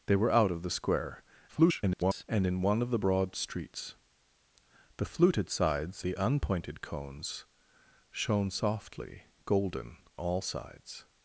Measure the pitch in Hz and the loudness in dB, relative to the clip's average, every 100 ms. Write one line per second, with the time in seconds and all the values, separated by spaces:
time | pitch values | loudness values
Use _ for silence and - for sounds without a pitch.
0 | - 98 113 110 101 85 87 - - 80 | 4 4 6 4 4 0 -4 -4 0 0
1 | 78 - _ - - - 170 - 95 90 | 0 -12 _ -20 -12 4 4 4 0 2
2 | 92 - - 110 92 92 95 110 123 117 | 0 0 -2 0 2 2 2 0 0 0
3 | 95 95 95 - - 90 78 - - - | 2 2 0 -4 -8 -8 -8 -12 -14 -18
4 | _ _ _ _ _ _ _ _ _ - | _ _ _ _ _ _ _ _ _ -8
5 | - - 170 113 92 - 85 73 82 - | -8 4 4 4 -2 2 2 2 -4 -4
6 | 90 90 101 139 - 92 80 80 - 78 | -4 -2 0 0 0 -2 -4 -12 -8 -8
7 | 69 69 76 - - _ _ _ _ _ | -8 -10 -10 -10 -14 _ _ _ _ _
8 | _ - - 104 98 - 110 107 - - | _ -8 0 0 0 0 -2 -2 -8 -12
9 | - - - _ - 98 98 73 58 - | -12 -12 -20 _ 0 2 2 -4 -10 -16
10 | - - 87 90 - - - - - - | -20 -6 -2 -2 -2 -8 -10 -18 -18 -18
11 | - _ | -20 _